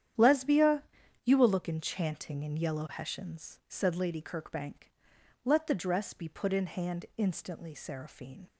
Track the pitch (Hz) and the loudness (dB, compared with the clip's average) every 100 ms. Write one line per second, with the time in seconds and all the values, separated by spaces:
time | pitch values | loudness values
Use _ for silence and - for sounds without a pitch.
0 | _ - 233 277 262 294 302 294 _ _ | _ 6 6 6 4 6 6 4 _ _
1 | _ _ - 269 240 185 - 160 - - | _ _ 4 6 6 4 -2 -6 -6 -4
2 | 160 151 - 143 151 151 160 156 151 - | -4 -4 -8 -6 -4 -2 -2 -2 -6 -8
3 | 147 - 180 165 - - _ - 185 170 | -8 -8 -10 -10 -14 -20 _ -2 -2 0
4 | 180 160 - 165 - 147 143 - - _ | -4 -4 -8 -10 -8 -8 -8 -12 -20 _
5 | _ _ _ _ 247 311 - 180 185 180 | _ _ _ _ 0 0 2 -2 0 -2
6 | 202 - 160 - 196 196 185 - 175 175 | -2 -10 -12 -4 -2 0 -2 -4 -4 -6
7 | - - 196 - - 170 165 151 - 135 | -8 -2 -2 -2 -10 -10 -12 -12 -10 -10
8 | 131 - 131 131 185 | -12 -14 -14 -14 -18